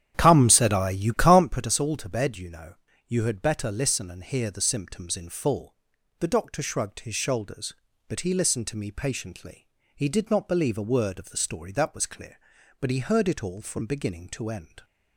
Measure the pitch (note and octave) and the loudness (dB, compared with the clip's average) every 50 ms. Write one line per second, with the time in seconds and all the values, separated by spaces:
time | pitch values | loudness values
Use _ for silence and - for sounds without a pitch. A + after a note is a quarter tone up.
0 | _ _ _ - - D#3+ E3+ D3 B2 A2+ - - A#2+ G#2 G#2 F#2+ F#2+ F#2+ F#2+ G2 | _ _ _ 6 8 10 10 10 10 8 6 6 6 4 2 2 0 -2 -2 -2
1 | G2+ A2+ A2+ - - D#3+ F3+ F#3 E3+ A#2+ - B2+ - A2+ - - C#3+ D3+ D#3+ C3+ | -2 -2 2 6 8 10 10 8 8 4 -4 -6 -2 -2 -2 0 0 -2 -4 -6
2 | - F#2+ F2+ A2+ C3+ C#3+ G#2+ F2+ F2+ F2 E2 E2 E2 D#2+ - _ _ _ _ _ | -8 -8 -4 -4 -4 -4 -4 -8 -12 -12 -14 -16 -16 -18 -20 _ _ _ _ _
3 | _ _ A#2+ A#2 G#2+ A#2+ A2 F#2 - D3+ D#3 - - A2+ G2+ G#2+ C#3+ - - - | _ _ -2 0 0 0 -2 0 0 0 0 0 -4 -4 -2 -2 0 0 0 -2
4 | G2+ F2+ F2 F#2 F#2 - C#3 C3 A#2 G#2 F#2+ G2 F#2+ - - A2+ F2 - - - | -6 -10 -14 -16 -10 -6 -4 -4 -4 -4 -4 -2 -2 -2 -2 -4 -6 -10 -14 -14
5 | F#2 E2 - G2 E2+ E2+ - - - D3 B2+ F2+ - - _ _ _ _ _ _ | -8 -8 -8 -8 -8 -12 -14 -4 -2 -2 -2 -2 -6 -14 _ _ _ _ _ _
6 | _ _ _ _ F3 E3+ B3 A3 - - - - C#3 - - C#3 A2+ G2+ _ - | _ _ _ _ -2 0 0 0 0 -2 -10 -8 -8 -4 -4 -4 -4 -4 _ -14
7 | - A#2 G#2 - - - C3 A#2 G#2 - - - G#2+ - - _ _ _ _ _ | -12 -8 -6 -4 -2 -2 -2 -2 -4 -8 -12 -12 -12 -12 -12 _ _ _ _ _
8 | _ _ A2+ - - F3+ F#3 F#3 F3 - - B2+ A2 - - G#2+ G#2 G#2 - - | _ _ -8 -4 -2 -2 0 2 2 0 0 -2 -4 -6 -6 -6 -8 -8 -8 -4
9 | - C#3 B2+ - - F#2 E2+ - - E2+ - _ _ _ _ _ _ _ _ - | -4 -4 -4 -6 -10 -12 -16 -16 -18 -20 -20 _ _ _ _ _ _ _ _ -4
10 | C#3 C#3+ C#3 A3 G3+ - G#3+ G3+ - - F3+ F3 D#3+ B2 G2+ A2+ G2+ G#2+ B2+ B2+ | -4 0 0 0 2 2 0 0 2 0 0 2 2 0 0 -2 -2 0 2 2
11 | A2 G2 F2+ F#2+ - - - - - - F#2+ E2 E2 F#2 F#2 C3+ D3+ D#3 - G2+ | 2 0 -4 -8 -14 -10 -6 -6 -4 -4 -6 -10 -10 -6 -2 -2 -2 -2 -2 -8
12 | - - - - - - - _ _ _ _ _ _ _ _ _ - B2+ B2+ C3 | -8 -8 -8 -16 -16 -18 -18 _ _ _ _ _ _ _ _ _ -4 -2 -2 -2
13 | - - G#3+ A3+ G3+ F3+ - - - F#2 F2+ G2 - - - A#2 A#2 A2 C#3+ C#3 | 0 2 2 2 2 2 -2 -2 -4 -8 -8 -8 -12 -8 -6 -6 -4 -4 -4 -4
14 | - A#2 F2 E2+ F2 F#2 - - A#2 G#2+ A2 G2+ D#2+ _ _ - - _ _ _ | -4 -6 -6 -6 -12 -14 -10 -8 -6 -6 -6 -8 -10 _ _ -20 -20 _ _ _
15 | _ _ _ | _ _ _